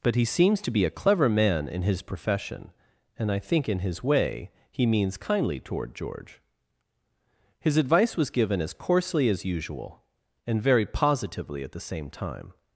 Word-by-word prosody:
But 120 - +1
he 120 -1 +3
seems 190 - +4
to 205 - -3
be 105 -4 +2
a 85 - +1
clever 175 - +3
man 105 -9 +2
in 90 +3 -5
his 95 -1 0
profession 100 +1 -5 0.5
and 110 -2 -1
I 100 - 0
think, 145 +6 0
in 100 -3 0
his 90 -2 -4
way, 140 +2 +1 0.2
he 125 - +1
means 100 -4 +1
kindly 145 - -1
toward - - -7
George. - - -10 1.2
His 155 -1 +1
advice 170 - +4
was 150 -4 +1
given 105 - +1
as 80 +2 -5
coarsely 180 -7 +1
as 95 -4 -2
usual, 85 -4 -6 0.5
and 110 -2 0
very 120 -3 +4
positively 100 - -1
at 70 - -9
the - - -9
same 75 -3 -7
time. - - -9
110 Hz, 175 wpm, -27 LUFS, 95-145 Hz, 1.2 s, seems